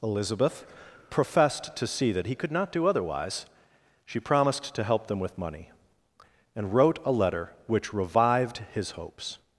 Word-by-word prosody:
Elizabeth 105 Hz, -2 st, -1 dB, 0.4 s
professed -, -, +2 dB
to -, -, -2 dB
see 130 Hz, -4 st, +1 dB
that 90 Hz, -3 st, -2 dB
he 130 Hz, +4 st, -3 dB
could 175 Hz, +4 st, -5 dB
not 190 Hz, +4 st, -1 dB
do 170 Hz, -1 st, +1 dB
otherwise; 200 Hz, -, -1 dB, 0.6 s
she -, -, -5 dB
promised 140 Hz, -1 st, +2 dB
to 110 Hz, -, -1 dB
help 110 Hz, 0 st, 0 dB
them 105 Hz, -2 st, -3 dB
with 95 Hz, -, -6 dB
money, 80 Hz, -4 st, -8 dB, 0.9 s
and 105 Hz, -1 st, -5 dB
wrote 155 Hz, +6 st, +6 dB
a 135 Hz, -, +1 dB
letter 90 Hz, -7 st, 0 dB
which 110 Hz, -2 st, -1 dB
revived 115 Hz, +5 st, +3 dB
his -, -, -4 dB
hopes. -, -, -10 dB
115 Hz, 155 wpm, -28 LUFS, 100-140 Hz, 0.9 s, wrote